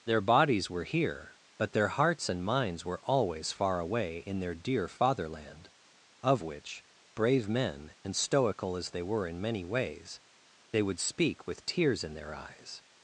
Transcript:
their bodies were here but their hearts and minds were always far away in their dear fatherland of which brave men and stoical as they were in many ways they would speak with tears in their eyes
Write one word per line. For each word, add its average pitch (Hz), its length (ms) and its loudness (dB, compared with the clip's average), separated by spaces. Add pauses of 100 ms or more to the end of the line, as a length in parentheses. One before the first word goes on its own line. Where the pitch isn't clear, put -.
their 113 160 4
bodies 117 460 6
were 87 160 -4
here 104 540 -4 (220)
but 107 140 0
their 104 160 4
hearts 160 380 0
and 90 160 -2
minds 101 400 0
were 87 200 -4
always 104 480 0
far 95 280 0
away 85 460 -2
in 98 140 -4
their 90 160 -2
dear 92 320 -2
fatherland 80 840 -2 (540)
of 123 200 4
which - 420 -10 (320)
brave 113 340 4
men 82 520 -2
and 95 140 -6
stoical 101 640 2
as 85 140 -6
they 90 100 -4
were 98 260 0
in 85 140 -6
many 107 240 -2
ways 85 560 -4 (500)
they 110 100 4
would 98 200 0
speak - 440 -2
with - 200 -8
tears 147 400 0
in 78 80 -8
their 76 200 -10
eyes - 480 -14 (220)